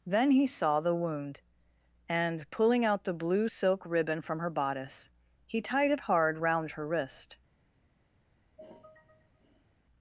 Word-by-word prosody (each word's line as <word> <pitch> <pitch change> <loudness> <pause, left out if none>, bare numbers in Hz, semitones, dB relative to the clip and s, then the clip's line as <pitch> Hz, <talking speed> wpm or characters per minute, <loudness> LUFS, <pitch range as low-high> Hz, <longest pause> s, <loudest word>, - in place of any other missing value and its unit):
Then 225 +9 +3
he 270 +1 +5
saw 160 - +4
the 170 +2 0
wound, 150 -5 -5 0.7
and, 165 -3 -2
pulling 235 +2 +3
out 205 -3 +1
the 190 - -3
blue 175 +6 0
silk 190 -4 +2
ribbon 165 -2 -1
from 160 +1 -6
her 175 +1 -4
bodice, 135 - -2 0.4
he 225 - -3
tied 275 +6 +1
it 290 - +1
hard 160 - +1
round 165 -1 0
her 150 0 -8
wrist. 155 -4 -3
170 Hz, 130 wpm, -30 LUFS, 155-210 Hz, 0.7 s, he